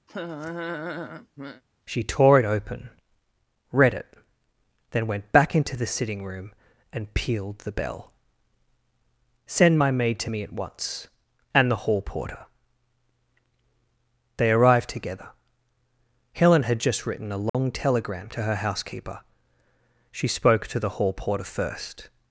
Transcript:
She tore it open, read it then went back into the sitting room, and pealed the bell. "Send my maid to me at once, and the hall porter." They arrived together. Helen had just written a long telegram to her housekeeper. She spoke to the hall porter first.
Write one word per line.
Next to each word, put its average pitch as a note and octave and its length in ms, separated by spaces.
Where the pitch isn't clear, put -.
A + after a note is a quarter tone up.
She - 180
tore C3+ 360
it A#2 60
open, G#2 460
read C3 220
it - 140
then A2+ 160
went G2+ 260
back D3 220
into C#3+ 200
the A#2+ 120
sitting G#2 360
room, F#2 300
and G#2+ 220
pealed G#2 440
the - 120
bell. - 420
"Send E3 340
my C#3 140
maid A#2+ 300
to A#2 100
me G#2+ 160
at - 80
once, - 560
and B2+ 160
the A2 140
hall G#2 180
porter." - 460
They A2+ 160
arrived A#2+ 360
together. - 420
Helen E3+ 280
had A2+ 160
just - 260
written G#2+ 280
a G2+ 40
long B2 360
telegram A2 560
to A2 160
her A2 100
housekeeper. G2 680
She - 160
spoke - 400
to B2 100
the G#2+ 220
hall G2 120
porter G#2 300
first. - 680